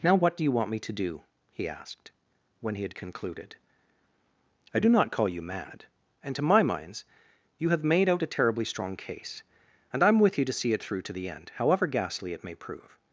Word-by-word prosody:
"Now 180 +3 +7
what 175 -2 +3
do 165 - -2
you 145 - +3
want 115 -4 0
me 110 0 -3
to 110 - -8
do?" 90 -6 -5 0.3
he - - -5
asked, - - -12 0.5
when 110 -2 -4
he 100 - -6
had 95 - -6
concluded. 90 0 -10 1.2
"I - - +3
do 225 - +5
not 230 -2 +5
call 110 - +1
you 90 -2 -5
mad, 95 +2 -10 0.4
and 135 -1 -6
to 140 - -4
my 200 +9 +7
minds - - -4 0.5
you 165 +1 0
have 170 -2 +2
made 170 +5 +4
out 180 -2 +3
a - - 0
terribly 115 -5 +1
strong 95 -2 -5
case: - - -10 0.5
and - - +2
I'm 215 +1 +7
with 205 -2 +5
you 140 - +2
to 130 - -2
see 120 -2 0
it 110 - -1
through 95 -3 -4
to - - -8
the 95 0 -6
end, 85 - -13
however - - +3
ghastly 90 - -3
it - - -11
may 85 -2 -10
prove. - - -14
115 Hz, 220 wpm, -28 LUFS, -, 1.2 s, Now